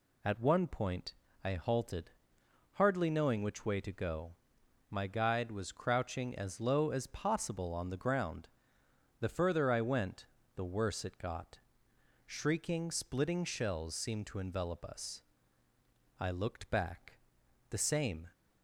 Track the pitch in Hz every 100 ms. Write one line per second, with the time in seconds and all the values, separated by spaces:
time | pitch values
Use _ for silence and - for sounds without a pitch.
0 | _ _ 104 104 123 180 175 - 98 90
1 | - - _ _ 95 90 - 117 113 87
2 | - - _ _ _ _ _ - 202 180
3 | 165 156 147 110 104 - 110 98 101 92
4 | 90 80 85 - _ _ _ _ _ 101
5 | 98 110 113 117 117 104 90 - - 123
6 | 123 - 123 - 98 - 117 143 147 131
7 | - - 196 220 - 98 87 85 90 92
8 | 123 135 90 80 - _ _ _ _ _
9 | _ _ 113 - 180 165 135 120 113 131
10 | 92 - - _ _ - 92 95 110 -
11 | 98 - 90 85 87 - _ _ _ _
12 | _ _ - - 147 160 - 165 165 -
13 | - 127 147 175 170 - 110 82 80 -
14 | - 107 101 101 92 92 87 85 - -
15 | - - _ _ _ _ _ _ _ _
16 | _ _ 92 90 110 - - 110 85 85
17 | - - _ _ _ _ _ 101 - 151
18 | 131 80 87 _ _ _